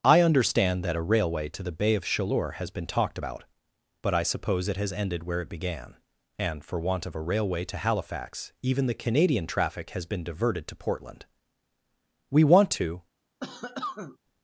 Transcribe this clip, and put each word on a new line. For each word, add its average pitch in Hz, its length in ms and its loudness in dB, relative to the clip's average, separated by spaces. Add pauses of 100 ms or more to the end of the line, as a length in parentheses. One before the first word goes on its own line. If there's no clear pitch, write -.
I 156 180 8
understand 113 600 4
that 80 120 0
a 82 60 -2
railway 82 480 0
to - 120 -12
the 90 100 -4
Bay 104 220 0
of 101 100 0
Chaleur 98 500 -2
has 90 180 -6
been 85 160 -6
talked - 320 -2
about, 64 260 -8 (580)
but 98 140 2
I 85 80 2
suppose 92 460 -2
it 90 80 -2
has 101 160 -4
ended 87 320 -4
where 87 160 -2
it 82 80 -8
began; 82 480 -8 (400)
and, 80 260 -4
for 87 160 -4
want 90 280 -2
of 82 80 -10
a 80 60 -6
railway 90 440 -2
to - 120 -10
Halifax, 87 840 -4
even 131 240 0
the 120 80 0
Canadian 120 540 2
traffic 85 440 -4
has 87 140 -6
been 90 180 -6
diverted 85 440 -2
to - 80 -12
Portland." - 500 -6 (1040)
"We 151 140 6
want 185 280 8
to 87 300 -2 (1400)